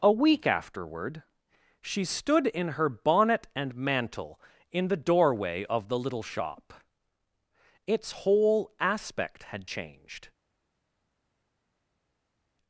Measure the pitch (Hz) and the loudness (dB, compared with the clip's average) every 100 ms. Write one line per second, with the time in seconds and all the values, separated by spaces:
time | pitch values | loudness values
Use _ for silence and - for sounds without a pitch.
0 | 208 214 302 311 - 87 - 98 85 80 | 6 6 4 4 2 0 -4 -12 -10 -8
1 | 101 156 _ _ _ _ _ _ - 214 | -8 -10 _ _ _ _ _ _ -8 -6
2 | 185 - - 311 262 165 175 143 156 113 | -4 -6 2 2 2 -2 -6 -2 -2 0
3 | 151 180 220 233 - 131 139 120 139 131 | 2 4 4 2 -2 -8 -6 -4 0 0
4 | 117 - 78 76 - _ _ 175 185 185 | -2 -6 -10 -14 -20 _ _ -4 -2 -2
5 | 151 175 160 113 92 87 101 113 101 123 | 2 4 4 4 -2 -4 -2 -4 -2 -4
6 | 131 123 - - 80 73 _ - _ _ | -4 -6 -8 -6 -6 -8 _ -20 _ _
7 | _ _ _ _ _ _ _ _ - 214 | _ _ _ _ _ _ _ _ -4 -4
8 | - - 190 202 214 214 - _ 175 208 | -4 -6 2 4 4 2 -2 _ -2 -2
9 | - - 85 - - 104 95 - 80 69 | -6 -6 -6 -8 -12 -12 -10 -10 -10 -16
10 | - - - _ _ _ _ _ _ _ | -20 -20 -20 _ _ _ _ _ _ _
11 | _ _ _ _ _ _ _ _ _ _ | _ _ _ _ _ _ _ _ _ _
12 | _ _ _ _ _ _ | _ _ _ _ _ _